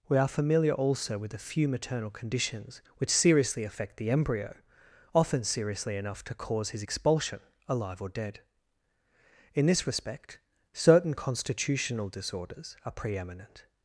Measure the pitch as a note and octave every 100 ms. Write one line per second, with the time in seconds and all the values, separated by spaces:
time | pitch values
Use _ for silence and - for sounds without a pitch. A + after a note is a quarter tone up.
0 | - C3+ C3+ - D3 D#3+ D#3 - C3+ C3+
1 | - G#2 G#2+ - - - D3 B2 - B2
2 | G#2+ - A2+ B2 - A2 - - _ _
3 | C3+ - F3 D#3 B2+ - G#2 - G#2 -
4 | A2 C#3 C#3+ A2 G2+ - _ _ - -
5 | _ E3 E3 C#3 G#2+ - G#2 G2+ A#2+ G2+
6 | G2+ F#2+ - - - A2 G#2+ A2 G#2 -
7 | D3+ D#3 - - _ _ - B2+ G2 F#2
8 | G2 - G#2+ - _ _ _ _ _ _
9 | _ _ _ _ _ - D3 F#3 - -
10 | - A#2 - - _ _ _ - - E3+
11 | E3+ C#3 - B2 - - - C3+ - A#2
12 | G2+ G2 - F#2+ F2+ - - - B2 -
13 | A2+ G2 F2+ F2+ G#2 - _ _